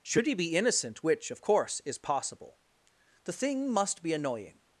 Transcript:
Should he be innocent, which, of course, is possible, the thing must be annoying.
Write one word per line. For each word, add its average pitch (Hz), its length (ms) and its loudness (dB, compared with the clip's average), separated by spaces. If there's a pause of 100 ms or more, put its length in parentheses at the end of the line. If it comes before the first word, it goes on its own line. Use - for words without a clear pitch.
Should - 220 2
he 294 80 2
be 170 220 -2
innocent, 180 480 0
which, 160 280 2
of - 100 -10
course, - 440 2
is 139 120 -6
possible, - 600 -4 (680)
the 175 80 -6
thing 269 380 -2
must 202 300 0
be 165 120 0
annoying. 131 480 -4 (180)